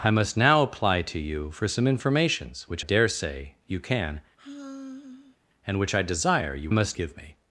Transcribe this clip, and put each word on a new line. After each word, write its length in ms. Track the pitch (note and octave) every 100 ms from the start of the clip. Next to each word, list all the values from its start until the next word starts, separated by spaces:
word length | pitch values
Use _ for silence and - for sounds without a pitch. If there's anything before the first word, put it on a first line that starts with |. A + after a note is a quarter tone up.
I 60 | A2
must 260 | G#2+ G#2
now 280 | A2 C3 D3+
apply 400 | C3+ - G#2 F2+
to 160 | E2+ E2
you 320 | D2+ D2+ D2+
for 160 | - G#2
some 180 | -
informations, 800 | B2+ C3 C3+ C#3+ E3 - B1 B1+ -
which 160 | E2+
dare 260 | - G2+ A2+
say 480 | - D#2+ C#2 C#2 _ _
you 100 | F#2
can, 420 | - B2 D#2+ D2+ _ _ C#4 C#4+ C4+ C4+ C4+ C4 C#4+ B3+ C#4 _ _ _ -
and 140 | G2
which 160 | G2 F#2+
I 80 |
desire 500 | F2+ E2+ F3+ E3 D2+
you 160 | C#2 D#2
must 260 | G#2+ G#2 -
give 220 | E2 -
me. 180 | D2+ - _